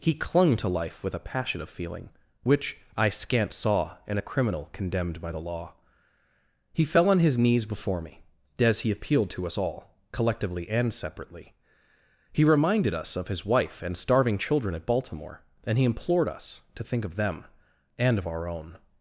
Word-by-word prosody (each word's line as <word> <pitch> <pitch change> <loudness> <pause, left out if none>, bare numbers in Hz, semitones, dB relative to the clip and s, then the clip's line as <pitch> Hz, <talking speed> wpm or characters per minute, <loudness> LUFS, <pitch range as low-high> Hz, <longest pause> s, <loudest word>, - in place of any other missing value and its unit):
He 160 -2 +2
clung 165 -4 +4
to - - -3
life 85 -3 -4
with - - -3
a - - -4
passion 130 -9 -4
of 80 - -10
feeling 85 -1 -9 0.3
which - - +2 0.2
I - - +4
scant - - +2
saw - - +1
in 105 - -2
a 100 - 0
criminal 100 - -2
condemned 90 -3 -4
by 85 0 -7
the 80 - -6
law; 85 0 -8 1.0
he 160 - +2
fell 170 +5 +5
on 195 -1 +6
his 160 -6 +5
knees 120 -1 +4
before 100 -4 -4
me, 80 -2 -15 0.4
as 115 -1 +4
he 110 - +2
appealed 105 +1 +1
to 90 - -6
us 85 - -2
all, - - -5
collectively 105 -7 -2
and 115 0 +1
separately; - - -8 0.8
he 155 - +4
reminded 160 - +4
us 80 +1 -1
of 90 0 -4
his 95 -4 -3
wife - - +1
and 85 0 -5
starving 125 +1 +4
children 105 - 0
at 80 - -9
Baltimore, 120 - -3 0.2
and 110 - 0
he 130 - +5
implored 165 +8 +1
us - - -2
to - - -8
think 120 -2 -3
of 95 -6 -7
them 100 -7 -3 0.5
and 120 -3 +3
of 95 - -6
our 85 +1 -5
own. 85 -1 -9
105 Hz, 185 wpm, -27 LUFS, 85-130 Hz, 1.0 s, on